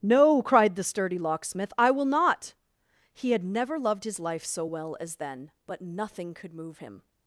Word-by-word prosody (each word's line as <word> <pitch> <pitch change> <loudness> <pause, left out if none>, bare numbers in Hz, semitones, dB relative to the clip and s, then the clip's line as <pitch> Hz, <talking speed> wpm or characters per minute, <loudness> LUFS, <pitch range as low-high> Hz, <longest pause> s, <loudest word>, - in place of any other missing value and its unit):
'No,' 270 +6 +6
cried 220 -6 +5
the 195 - -4
sturdy 185 -1 -2
locksmith, 170 +4 -4
'I 240 +1 +7
will 280 +2 -1
not!' 305 +6 +1 0.6
He 255 -2 -3
had 225 -6 +1
never 240 +12 -3
loved 215 -7 -2
his 220 -4 -6
life 165 -1 -6
so 165 - -4
well 160 -1 -7
as 165 -1 -9
then, 140 -1 -11 0.2
but 185 -2 -10
nothing 180 -1 -9
could 170 +1 -17
move 160 -1 -14
him. 100 -3 -18
190 Hz, 190 wpm, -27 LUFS, 165-235 Hz, 0.6 s, I